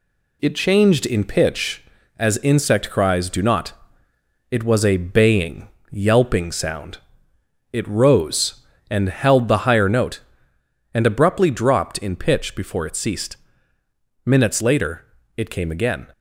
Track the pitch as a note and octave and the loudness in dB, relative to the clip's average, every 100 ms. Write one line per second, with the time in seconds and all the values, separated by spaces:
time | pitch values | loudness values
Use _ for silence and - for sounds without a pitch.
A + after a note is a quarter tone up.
0 | _ _ _ _ D3 D3 - G3 G#3 D#3+ | _ _ _ _ -4 -2 2 4 4 4
1 | - A2 G2+ - A2+ - - - _ _ | 0 -2 -2 0 0 0 -8 -10 _ _
2 | _ - A2 G#2 C#3 D3 - G#2+ - - | _ -4 -2 0 2 2 2 0 0 0
3 | F#2+ F2+ F2+ F2+ G#2+ G2+ - - - _ | 2 0 -2 -2 0 0 -4 -18 -20 _
4 | _ _ _ _ _ B2+ A2+ A2 G#2 F#2+ | _ _ _ _ _ -4 0 2 2 0
5 | F2 A2 A2 G#2+ E2 G1+ - _ _ G#2 | 0 2 4 2 -2 -10 -20 _ _ -4
6 | G2+ A#2 B2 G2 E2+ - D#2+ D#2 D#2+ - | 2 2 2 -2 -4 -8 -8 -8 -14 -20
7 | _ _ _ _ _ _ _ A#2 G#2 G#2 | _ _ _ _ _ _ _ -10 -4 2
8 | C#3 A#2 D2+ - - - _ _ _ G#2 | 4 4 2 -4 -6 -8 _ _ _ -2
9 | F#2+ - C#3 C3 A#2 G#2+ B2+ A#2 G2 B2 | -2 -2 2 2 2 0 2 2 2 0
10 | G2+ - _ _ _ _ _ _ _ A#2 | -2 -8 _ _ _ _ _ _ _ 0
11 | A#2 G#2 E3 - F3+ A2+ A#2+ A#2 E2 - | 0 2 0 2 0 2 2 2 -2 -8
12 | G2+ F2+ - C#3+ - - F#2 F#2 D#2+ - | -8 -4 0 0 -2 -10 -8 -6 -6 -6
13 | A#2 F#2+ - - _ _ _ _ _ _ | -6 -6 -10 -16 _ _ _ _ _ _
14 | _ _ - C3+ A2+ - A2+ D3 D#2 E2 | _ _ 0 2 2 0 0 0 -2 -8
15 | _ _ _ - A2 - E2 D#2+ A#2 D#2 | _ _ _ -10 -8 -6 -6 -4 -4 -6
16 | A#1+ _ | -12 _